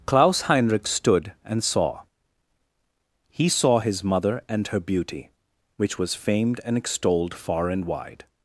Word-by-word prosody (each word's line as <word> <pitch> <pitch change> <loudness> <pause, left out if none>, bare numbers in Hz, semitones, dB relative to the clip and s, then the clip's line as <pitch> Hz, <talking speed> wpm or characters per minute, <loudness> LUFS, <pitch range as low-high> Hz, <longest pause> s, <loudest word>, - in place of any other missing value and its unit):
Klaus 155 +7 +5
Heinrich 115 - +2
stood - - +2
and 110 0 -4
saw - - +1 1.4
he 155 - +4
saw 130 -8 +4
his 105 -4 -2
mother 100 +4 0
and 105 -2 -2
her 105 - -2
beauty, 90 -1 -5 0.5
which 100 - -2
was 90 -1 -1
famed 110 +3 -1
and 120 0 -1
extolled 85 -6 -1
far 85 +2 -3
and 95 +1 -3
wide. - - -8
105 Hz, 140 wpm, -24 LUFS, 95-120 Hz, 1.4 s, Klaus